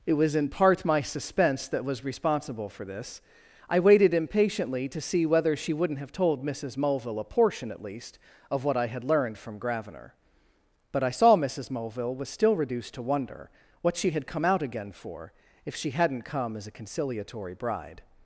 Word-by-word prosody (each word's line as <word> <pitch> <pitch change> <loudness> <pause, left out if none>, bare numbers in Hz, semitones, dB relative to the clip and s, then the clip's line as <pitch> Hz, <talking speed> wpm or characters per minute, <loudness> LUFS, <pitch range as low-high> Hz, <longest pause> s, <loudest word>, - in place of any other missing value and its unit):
It - - +2
was 155 0 +3
in 145 -2 +2
part 190 +2 +5
my 155 -3 +3
suspense 135 -2 0
that 130 - -3
was 135 -2 -4
responsible 135 -6 -3
for 100 - -12
this; 95 0 -10 0.5
I 175 - +4
waited 195 -1 +8
impatiently 170 -6 0
to 155 - -7
see 165 +2 0
whether 160 -1 +3
she 160 +3 -3
wouldn't 155 -3 -1
have 140 -1 -10
told 160 -8 +1
Missus 140 -2 -6
Mulville 135 -6 -1
a - - -4
portion 210 - +1
at 110 - -12
least 105 +3 -12 0.3
of 135 -1 -2
what 140 -1 +1
I 120 -1 +1
had 125 +1 -8
learned 130 -6 +1
from 105 +1 -13
Gravener. 115 -3 -6 0.8
But 140 -1 -1
I 130 - +1
saw 230 - +8
Missus 140 -5 -4
Mulville 120 0 -5
was 135 -1 -7
still 220 +11 +3
reduced 125 - -4
to 125 - -9
wonder 135 -2 -4 0.3
what 175 0 +2
she 180 +2 +1
had 155 -5 -4
come 160 -2 -5
out 185 -1 +3
again 115 -7 -7
for 85 - -13 0.3
if - - -8
she - - -4
hadn't 150 -9 +1
come 120 -6 -5
as 105 - -11
a 105 - -13
conciliatory 110 - -7
bride. - - -7
140 Hz, 195 wpm, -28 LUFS, 120-160 Hz, 0.8 s, waited